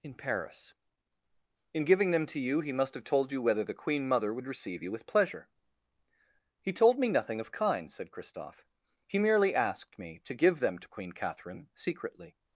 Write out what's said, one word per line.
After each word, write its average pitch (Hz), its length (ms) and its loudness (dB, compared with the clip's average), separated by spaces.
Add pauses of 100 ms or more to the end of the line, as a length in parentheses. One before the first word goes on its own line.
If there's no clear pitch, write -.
"In 139 120 -10
Paris." - 580 -6 (1000)
"In 156 100 -2
giving 185 240 6
them 165 180 2
to 151 120 -6
you 135 220 0
he 147 100 -6
must 131 240 -2
have 123 80 -8
told 135 280 2
you 139 80 -4
whether 110 240 2
the 104 120 -4
queen 147 320 -2
mother 110 260 2
would 127 140 -6
receive 95 340 -6
you 90 100 -6
with 110 140 -8
pleasure?" 170 420 0 (1120)
"He 190 140 -6
told 240 240 6
me 262 100 0
nothing 117 320 0
of 113 120 -8
kind," 110 400 -2
said 87 180 -10
Christophe. - 560 -12 (400)
"He - 140 0
merely 208 340 4
asked - 460 -2
me 82 240 -10
to - 100 -8
give 151 260 4
them 98 200 0
to - 80 -18
Queen 92 240 -10
Catherine 92 640 -8
secretly." - 600 -8 (200)